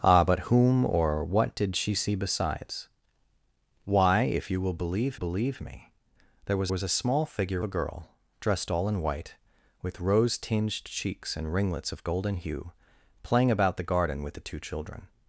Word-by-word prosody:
Ah, 90 -1 +9
but 90 +1 +3
whom 125 +1 +6
or 75 -5 +2
what 95 +7 +2
did 100 -3 -1
she 105 +4 +1
see 105 +1 +1
besides? 95 -2 -2 1.0
Why, 100 +2 +5
if - - -1
you 95 -1 -1
will 95 0 -1
believe 95 +10 -2
believe 100 +10 -3
me, - - -14 0.5
there 100 - +1
was 95 -1 -1
was 95 0 -1
a 95 - -3
small 135 - +2
figure 95 -8 -3
a 110 - -2
girl, 85 -3 -5 0.3
dressed - - -1
all 85 +4 0
in 105 -4 -1
white, 75 -3 -4 0.5
with 90 +2 -7
rose 105 +6 +3
tinged 110 -2 -2
cheeks - - -4
and 80 +1 -5
ringlets 95 -4 -1
of - - -11
golden 95 +4 -2
hue, 85 0 -7 0.5
playing 120 0 +4
about 95 -4 +3
the 90 - -5
garden 85 -6 0
with 75 - -7
the - - -12
two - - -9
children! - - -9
95 Hz, 175 wpm, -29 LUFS, 85-105 Hz, 1.0 s, Ah